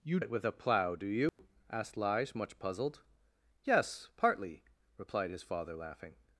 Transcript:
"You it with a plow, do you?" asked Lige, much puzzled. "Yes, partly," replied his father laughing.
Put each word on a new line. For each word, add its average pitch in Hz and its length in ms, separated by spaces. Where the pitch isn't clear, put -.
"You 170 160
it 156 100
with 110 160
a 113 60
plow, 95 460
do 90 100
you?" 117 400
asked 113 260
Lige, 104 380
much 107 240
puzzled. 104 460
"Yes, - 540
partly," 98 480
replied 98 320
his 90 140
father 85 320
laughing. 80 400